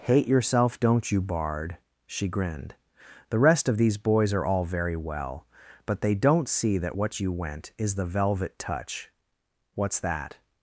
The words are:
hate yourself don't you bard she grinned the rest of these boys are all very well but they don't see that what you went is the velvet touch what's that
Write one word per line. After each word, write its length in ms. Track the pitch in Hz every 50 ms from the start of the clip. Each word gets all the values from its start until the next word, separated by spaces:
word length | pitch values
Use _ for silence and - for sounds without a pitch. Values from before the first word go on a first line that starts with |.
| -
hate 240 | - 123 143 -
yourself 520 | 117 131 127 120 - - 120 123 120 - -
don't 320 | - 113 117 120 - -
you 100 | 104 98
bard 560 | 95 95 87 82 78 78 76 76 78 87 85 - _ _ _ _ _
she 200 | - - - 101
grinned 480 | 92 92 104 95 87 80 69 - - - _ _ _ _ _ - - - - _ _
the 100 | - 113
rest 300 | 127 156 165 156 - 135
of 80 | 113
these 200 | 104 117 113 104
boys 360 | 104 _ 110 110 110 107 98 101
are 120 | 95 71
all 200 | 76 95 92 90
very 300 | 85 90 87 87 87 85
well 500 | 82 80 80 76 73 71 65 65 - _ _ _ - - - - _ _
but 160 | - 104 -
they 140 | - 107 104
don't 340 | 101 117 139 156 170 139 -
see 280 | - - - 110 101 90
that 180 | 82 87 -
what 240 | 98 104 107 - -
you 140 | 98 92
went 400 | 90 87 85 78 73 78 - - _
is 180 | - 110 104 98
the 80 | 98 92
velvet 540 | 87 90 101 98 101 104 92 95 - _ _
touch 520 | - - 82 64 - - - - - _ _ _ _ _ _ _ _ _ _ _ _ _ _
what's 240 | - 101 101 - -
that 380 | - 87 82 76 71 71 - _ _ _ _ _